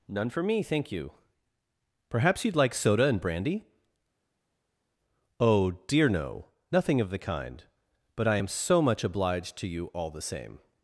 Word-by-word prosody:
"None 100 +3 -3
for 170 - -3
me, 210 +3 +1
thank 150 -6 -3
you." 95 -6 -7 1.0
"Perhaps 180 +11 +2
you'd 235 -4 -1
like 135 -5 +4
soda 110 +3 +4
and 125 -10 +2
brandy?" 95 - -3 1.7
"Oh 105 -5 +5 0.2
dear 150 0 +5
no; 80 - -4 0.3
nothing 175 -7 +3
of 105 - -3
the 95 0 -5
kind. 60 -9 -7 0.5
But 115 - -1
I 110 -1 +4
am 100 -1 -1
so 170 - +3
much 125 -7 +2
obliged 90 -3 -2
to 100 - -6
you 85 -1 -6
all 85 -2 -7
the 75 0 -13
same." - - -8
105 Hz, 160 wpm, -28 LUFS, 90-145 Hz, 1.7 s, Oh